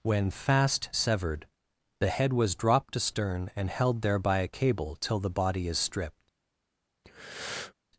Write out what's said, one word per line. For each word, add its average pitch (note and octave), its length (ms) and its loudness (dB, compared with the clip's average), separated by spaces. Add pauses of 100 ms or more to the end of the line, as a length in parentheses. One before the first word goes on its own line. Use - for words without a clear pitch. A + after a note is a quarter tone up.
When G2+ 280 2
fast - 600 0
severed, F2+ 540 -2 (540)
the A2 80 2
head C3 260 0
was A2+ 220 2
dropped A#2+ 400 2
astern F#2+ 600 -2
and G2 140 -2
held B2 320 0
there G2+ 160 2
by F#2+ 220 2
a F#2 80 0
cable G2+ 480 0
till - 240 -2
the F#2+ 100 0
body F#2 380 0
is E2 100 -2
stripped. - 440 -4 (1800)